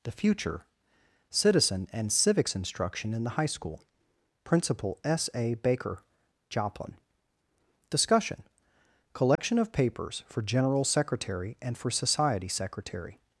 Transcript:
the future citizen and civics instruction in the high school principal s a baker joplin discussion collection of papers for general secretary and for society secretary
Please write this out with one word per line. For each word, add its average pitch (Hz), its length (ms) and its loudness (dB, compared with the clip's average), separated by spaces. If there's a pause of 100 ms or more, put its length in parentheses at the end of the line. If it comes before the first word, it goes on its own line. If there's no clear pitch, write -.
the - 80 -10
future - 540 -2 (640)
citizen 147 640 2
and 107 180 -2
civics 202 440 2
instruction 95 580 -4
in 113 100 -2
the 117 80 -2
high 156 160 0
school - 360 -8 (600)
principal 131 600 0
s 156 320 -2
a 117 180 0
baker 120 500 -2 (460)
joplin - 460 -4 (960)
discussion - 520 2 (720)
collection 147 460 4
of 220 120 0
papers - 540 0
for - 160 -4
general 131 420 2
secretary 113 760 -2
and 120 160 -6
for 123 140 -4
society 123 560 2
secretary - 760 -8 (180)